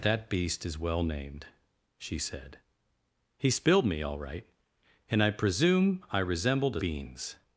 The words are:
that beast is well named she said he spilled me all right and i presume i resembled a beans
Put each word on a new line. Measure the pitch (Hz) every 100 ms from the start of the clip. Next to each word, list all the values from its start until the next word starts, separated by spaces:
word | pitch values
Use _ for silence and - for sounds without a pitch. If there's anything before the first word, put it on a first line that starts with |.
that | 104 110 110
beast | 95 87 -
is | 87 76
well | 82 85
named | 82 76 71 71 - _ _ _ _ _
she | - 76
said | - 69 71 73 _ _ _ _ _ _ _ _
he | 135
spilled | - - 190
me | 123 76
all | 73 73
right | 69 80 - _ _ _ _ _ _
and | 110
i | 104
presume | 101 104 90 170 185 190 185 -
i | 101
resembled | 90 85 113 135 139
a | 82
beans | 87 73 65 64 - - _